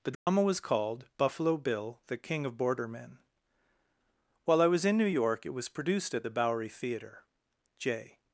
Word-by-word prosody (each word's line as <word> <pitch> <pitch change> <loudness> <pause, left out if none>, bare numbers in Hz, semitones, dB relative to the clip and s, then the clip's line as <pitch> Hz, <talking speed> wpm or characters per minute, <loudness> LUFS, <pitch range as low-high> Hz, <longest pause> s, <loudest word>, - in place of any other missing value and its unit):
The - - -3
drama 190 +3 +2
was 195 -2 +2
called 115 +4 -1
"Buffalo 160 +4 +2
Bill, 115 -4 -3
the 125 - -4
King 150 +4 -4
of 120 -3 -5
Border 125 -1 0
Men." 115 - -13 1.3
While 165 0 +6
I 170 - +8
was 175 +2 +3
in 205 +2 +5
New 215 -3 +4
York 115 -10 +1
it - - -7
was 125 -1 -5
produced 185 +4 -1
at - - -2
the 115 - -6
Bowery 115 -1 0
Theater; 120 +1 -7 0.6
J. - - -4
130 Hz, 180 wpm, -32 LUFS, 115-170 Hz, 1.3 s, I